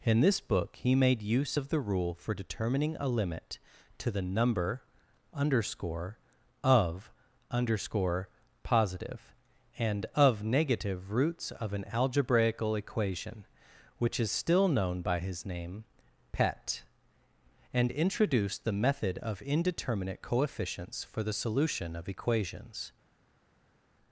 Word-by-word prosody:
In 115 -2 +5
this 195 +5 +6
book 95 -5 -1
he 125 +1 +3
made 130 -3 +5
use 125 +8 +1
of 140 -2 -1
the 155 +1 +1
rule 90 -7 -1
for 105 +5 -4
determining 130 +10 -1
a 140 - -2
limit 100 -9 -2 0.4
to - - -1
the 100 -3 -2
number 105 +2 +1 0.5
underscore 110 - -1 0.5
of 105 -7 +4 0.4
underscore 100 -6 0 0.3
positive 105 -6 0 0.4
and 110 -2 -1
of 135 -8 +6
negative 105 - 0
roots 150 +9 0
of 105 -3 -5
an 100 -1 -3
algebraical 115 -3 +2
equation, 105 0 -4 0.5
which 120 0 0
is 115 - +1
still 185 +3 +4
known 90 - +1
by 90 0 0
his 90 0 -5
name; 90 +3 -7 0.5
pet - - -1 0.9
and 125 0 +3
introduced 150 - +1
the 115 - 0
method 110 -2 +1
of 105 -3 -5
indeterminate 140 - -1
coefficients 130 +4 -2
for 110 - -3
the 105 0 -2
solution 110 - 0
of 85 +2 -9
equations. 105 0 -3
110 Hz, 120 wpm, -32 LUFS, 95-130 Hz, 0.9 s, this